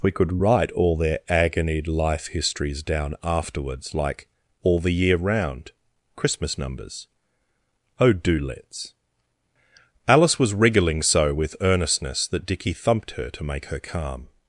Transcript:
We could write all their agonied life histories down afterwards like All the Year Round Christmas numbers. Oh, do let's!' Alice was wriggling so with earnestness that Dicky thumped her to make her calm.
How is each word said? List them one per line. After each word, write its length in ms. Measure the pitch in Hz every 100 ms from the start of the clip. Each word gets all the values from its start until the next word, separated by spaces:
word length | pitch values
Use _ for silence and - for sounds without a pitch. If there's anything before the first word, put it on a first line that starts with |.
We 100 | 98
could 300 | - 87 90
write 320 | 98 117 82
all 240 | - 87 80
their 240 | 80 78 -
agonied 580 | 85 85 85 82 78 78
life 420 | 80 80 76 -
histories 540 | 82 - - 73 71
down 340 | 73 78 73 76
afterwards 720 | 85 82 76 78 67 65 -
like 340 | 78 73 - - _ _ _
All 180 | 92 87
the 120 | 87
Year 260 | 87 92 87
Round 540 | 92 110 82 65 - _ _ _ _ -
Christmas 420 | 143 - - -
numbers. 500 | 67 64 50 - - _ _ _ _ _ _ _ _ _
Oh, 140 | 127
do 260 | 92 90 80
let's!' 540 | 69 58 - - - _ _ _ _ _ _ _ _ _ _ _ -
Alice 320 | 139 170 -
was 140 | 123
wriggling 480 | 101 113 110 85 78
so 320 | - 85 76
with 220 | 71 78 -
earnestness 680 | 95 92 80 - 67 65 -
that 180 | - 95
Dicky 280 | 92 92
thumped 380 | 85 - 113 -
her 180 | - 62
to 140 | -
make 220 | 76 69 -
her 120 | 69
calm. 520 | - 87 71 64 62 _